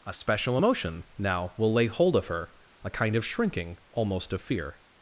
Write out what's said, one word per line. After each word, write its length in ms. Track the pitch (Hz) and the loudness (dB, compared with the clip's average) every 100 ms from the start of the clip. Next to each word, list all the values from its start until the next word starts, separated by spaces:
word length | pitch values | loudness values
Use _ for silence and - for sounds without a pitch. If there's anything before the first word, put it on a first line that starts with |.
A 80 | - | -2
special 440 | - - 107 - | -2 2 0 2
emotion, 500 | 127 220 262 85 82 - - | 2 2 2 -4 -8 -12 -4
now, 360 | 101 90 90 - | -2 0 -4 0
will 160 | 110 | 2
lay 140 | 113 117 | 4 2
hold 280 | - 180 | 4 4
of 120 | 113 - | 4 0
her; 280 | 85 85 - - - | -6 -8 -16 -20 -12
a 80 | 98 | -10
kind 240 | - 110 | -2 0
of 100 | 113 | 0
shrinking, 540 | - - 220 - 85 87 - | 0 -2 -2 -2 -8 -12 -8
almost 420 | - 107 95 - | -2 0 0 -2
of 80 | 95 | -6
fear. 400 | - 95 73 - _ _ | -2 -4 -4 -12 _ _